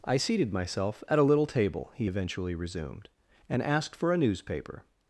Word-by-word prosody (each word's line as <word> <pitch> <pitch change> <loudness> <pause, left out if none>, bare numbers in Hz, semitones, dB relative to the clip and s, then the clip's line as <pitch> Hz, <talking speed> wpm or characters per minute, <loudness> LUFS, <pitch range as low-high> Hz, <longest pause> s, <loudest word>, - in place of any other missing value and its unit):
"I 125 - +2
seated 180 - +1
myself 95 +2 -3
at 155 - +4
a 145 - +8
little 145 +1 +6
table," 110 -9 -1
he 110 - -2
eventually 90 -2 -3
resumed, 85 -5 -8 0.4
"and 125 - 0
asked 150 +1 0
for 170 +1 +1
a 180 - +3
newspaper. 110 - -2
110 Hz, 175 wpm, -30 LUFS, 90-150 Hz, 0.4 s, a